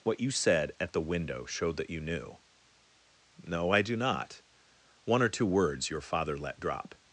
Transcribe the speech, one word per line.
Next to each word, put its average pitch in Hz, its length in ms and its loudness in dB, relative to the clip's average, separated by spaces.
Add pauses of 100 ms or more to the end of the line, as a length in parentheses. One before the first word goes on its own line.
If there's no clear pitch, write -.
"What - 160 0
you 135 120 0
said 82 480 4
at 87 140 -4
the 82 80 2
window 78 440 -4
showed 82 320 -2
that - 120 -6
you 82 120 -6
knew." 76 380 -6 (1040)
"No, 85 280 0
I 104 100 6
do 110 140 0
not. 113 460 -4 (640)
One 120 180 4
or 120 80 6
two 117 160 2
words 90 440 2
your 78 120 -4
father 78 360 -2
let 71 240 -8
drop. 71 360 -4 (180)